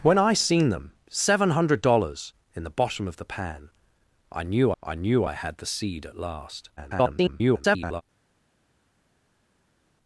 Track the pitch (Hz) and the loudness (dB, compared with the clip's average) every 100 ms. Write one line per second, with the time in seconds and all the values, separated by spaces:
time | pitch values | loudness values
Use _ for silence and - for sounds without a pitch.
0 | 151 196 208 208 - 170 151 80 - _ | 6 4 4 2 2 2 2 0 -8 _
1 | _ - - 202 196 151 170 135 131 117 | _ -4 0 2 4 2 2 2 4 4
2 | 82 69 - _ _ - 82 - 123 - | 2 -6 -16 _ _ -12 -8 -2 -4 -2
3 | 98 85 - - 90 76 73 _ _ _ | -8 -8 -12 -8 -8 -10 -18 _ _ _
4 | _ _ _ 82 85 107 131 - - 80 | _ _ _ -10 -2 2 2 0 -6 -4
5 | 95 123 87 73 82 82 - - 104 82 | 0 0 0 -4 -10 -10 -10 -6 -6 -6
6 | 73 87 85 78 69 - - - 73 - | -12 -10 -10 -10 -14 -18 -18 -18 -8 0
7 | 127 - 180 - 120 117 202 143 87 85 | 0 2 -2 2 2 4 2 0 -2 -6
8 | _ _ _ _ _ _ _ _ _ _ | _ _ _ _ _ _ _ _ _ _
9 | _ _ _ _ _ _ _ _ _ _ | _ _ _ _ _ _ _ _ _ _